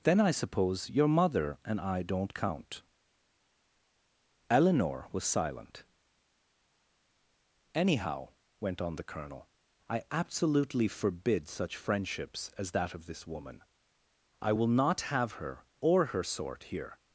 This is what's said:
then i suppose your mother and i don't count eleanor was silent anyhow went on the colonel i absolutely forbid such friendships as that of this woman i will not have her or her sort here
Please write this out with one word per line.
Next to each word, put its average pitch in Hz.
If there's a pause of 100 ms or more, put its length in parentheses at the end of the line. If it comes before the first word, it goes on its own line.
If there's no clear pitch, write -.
then 180
i 202
suppose -
your 147
mother 139
and 107
i 92
don't 95
count - (1700)
eleanor 120
was 92
silent 69 (1900)
anyhow 95 (300)
went 92
on 85
the 82
colonel 71 (420)
i 120
absolutely 143
forbid 90
such -
friendships -
as 95
that 87
of 82
this 82
woman 73 (760)
i 107
will 113
not 135
have 123
her 69 (160)
or 170
her 95
sort 67
here 71 (160)